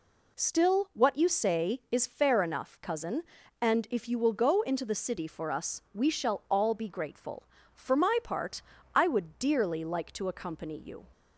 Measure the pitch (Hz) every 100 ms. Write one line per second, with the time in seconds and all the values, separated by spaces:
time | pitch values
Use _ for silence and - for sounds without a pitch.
0 | _ _ _ - - 320 359 381 392 202
1 | 269 277 349 - 202 165 175 254 _ 202
2 | - - 285 233 170 143 - - - 156
3 | 165 262 - - - _ 233 226 214 240
4 | - 240 233 208 240 392 427 269 220 208
5 | - 196 160 - 156 143 - - _ 196
6 | 285 - 247 202 _ 196 220 220 220 185
7 | 151 - - - _ _ _ - - 269
8 | 370 466 - 156 170 - - - _ -
9 | 339 240 165 - 269 294 190 160 160 170
10 | - - 190 - 180 160 156 151 - -
11 | - - _